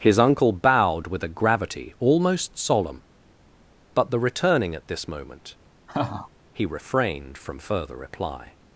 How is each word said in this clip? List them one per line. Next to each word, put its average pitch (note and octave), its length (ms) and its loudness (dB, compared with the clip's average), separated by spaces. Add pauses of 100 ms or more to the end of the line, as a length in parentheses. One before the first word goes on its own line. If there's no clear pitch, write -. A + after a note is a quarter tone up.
His G#2 160 8
uncle B2 340 6
bowed F#2 540 2
with F2 180 -6
a E2+ 40 -6
gravity G2+ 720 -2
almost E3+ 580 2
solemn, E2+ 460 -2 (920)
but B2 160 2
the B2 80 0
returning B2 560 0
at D2+ 160 -12
this - 180 -8
moment, C2+ 500 -14 (960)
he G2+ 140 -2
refrained D2+ 680 -4
from C#2 220 -12
further D2+ 400 -6
reply. C2+ 540 -10 (240)